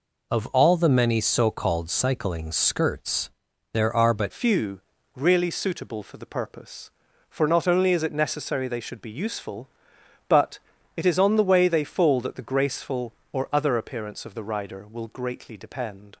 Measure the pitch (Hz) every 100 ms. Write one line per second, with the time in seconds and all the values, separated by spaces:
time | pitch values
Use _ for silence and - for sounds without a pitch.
0 | _ _ _ 117 107 127 156 175 160 127
1 | 120 113 - - 113 - 98 85 85 -
2 | 131 131 98 85 80 - - - 156 69
3 | - - - _ _ _ _ 113 110 113
4 | 117 104 101 - 240 196 104 95 _ _
5 | _ 127 151 180 175 - 196 170 - 107
6 | 98 110 113 135 110 - - - - _
7 | _ _ _ - 156 170 180 180 185 175
8 | 151 147 151 - - 139 131 120 - 113
9 | 110 110 196 - - 104 135 _ _ _
10 | _ _ _ 151 - - _ _ _ -
11 | 170 165 196 220 190 185 180 160 151 -
12 | 165 131 110 - 113 135 139 - - 131
13 | 120 _ _ 131 135 147 139 120 - 123
14 | 107 98 117 104 104 107 101 98 104 113
15 | 113 - 123 127 - 107 113 - 117 98
16 | 104 -